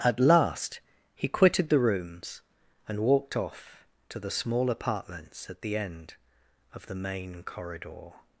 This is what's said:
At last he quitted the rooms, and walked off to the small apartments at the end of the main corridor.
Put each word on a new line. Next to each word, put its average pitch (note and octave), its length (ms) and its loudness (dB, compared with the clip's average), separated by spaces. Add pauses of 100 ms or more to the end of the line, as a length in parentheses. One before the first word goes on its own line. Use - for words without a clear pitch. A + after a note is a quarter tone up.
At B2 160 2
last C3+ 600 4 (340)
he - 140 -4
quitted F3 420 4
the D3+ 80 6
rooms, F2+ 640 0 (460)
and G#2 140 -4
walked C3+ 340 2
off - 500 -6 (240)
to A2+ 100 -10
the G2 120 -6
small A#2+ 400 0
apartments F2 760 -6
at - 140 -12
the G#2+ 160 -4
end E2+ 380 -8 (580)
of - 140 -14
the G2 80 -8
main F#2 480 -8
corridor. E2+ 720 -12 (260)